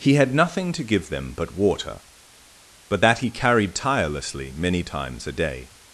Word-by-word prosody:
He 140 0 +6
had 135 -2 +5
nothing 175 +4 +2
to 165 -2 -5
give 105 - 0
them 65 -2 -7
but - - -6
water; - - -1 0.9
but - - 0
that 115 +1 +7
he 120 -1 -2
carried 115 -5 +2
tirelessly 70 -2 -2
many 90 +2 0
times 70 -7 -8
a - - -6
day. 65 -1 -4
105 Hz, 170 wpm, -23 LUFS, -, 0.9 s, that